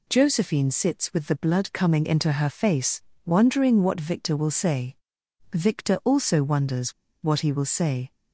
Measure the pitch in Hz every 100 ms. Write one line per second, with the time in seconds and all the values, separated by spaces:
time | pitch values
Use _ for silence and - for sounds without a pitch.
0 | _ 247 285 - 190 147 135 - 180 -
1 | - 170 147 147 165 175 196 - 180 156
2 | 156 156 160 143 147 - 220 143 123 -
3 | - - - 175 247 277 262 220 185 -
4 | 151 175 - 147 151 - 180 135 123 -
5 | _ _ _ _ - 175 196 214 - 185
6 | 233 277 - 160 143 147 139 127 123 -
7 | _ _ 156 147 151 139 139 - 165 127
8 | 123 _ _